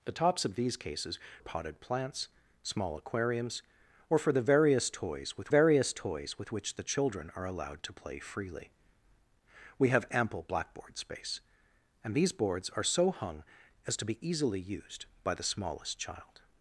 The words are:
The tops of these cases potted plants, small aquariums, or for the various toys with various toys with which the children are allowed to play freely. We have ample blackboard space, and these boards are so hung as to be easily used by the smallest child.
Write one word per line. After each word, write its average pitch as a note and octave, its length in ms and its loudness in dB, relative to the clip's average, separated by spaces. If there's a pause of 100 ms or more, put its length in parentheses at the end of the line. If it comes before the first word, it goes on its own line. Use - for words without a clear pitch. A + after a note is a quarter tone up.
The A#2+ 60 -4
tops F3+ 340 2
of G2+ 100 -2
these A#2+ 220 -2
cases - 420 -8 (200)
potted D#2+ 420 -8
plants, C3 480 -6 (340)
small F2 340 -4
aquariums, A#2+ 680 -2 (460)
or D#3 100 4
for D3+ 140 4
the C3 100 4
various C#3+ 480 6
toys C#2+ 460 -6
with - 140 -10
various D3+ 460 8
toys D2 440 -6
with - 140 -8
which - 240 -4
the F#2+ 100 -8
children G2 520 -2
are F#2 100 -4
allowed D2+ 380 -6
to - 80 -10
play C#2 260 -10
freely. F#2 520 -8 (1080)
We C3 120 6
have B2 200 4
ample A2+ 320 0
blackboard - 540 -6
space, - 440 -10 (640)
and A2 120 -6
these F3 180 4
boards F#2+ 420 0
are G#2+ 80 0
so F3+ 280 4
hung E2 320 -8 (440)
as - 120 -2
to G#2+ 80 -4
be A2 200 -4
easily C#3+ 340 0
used F2+ 460 -10 (160)
by F#2 120 0
the - 80 -8
smallest - 560 -6
child. - 420 -12 (200)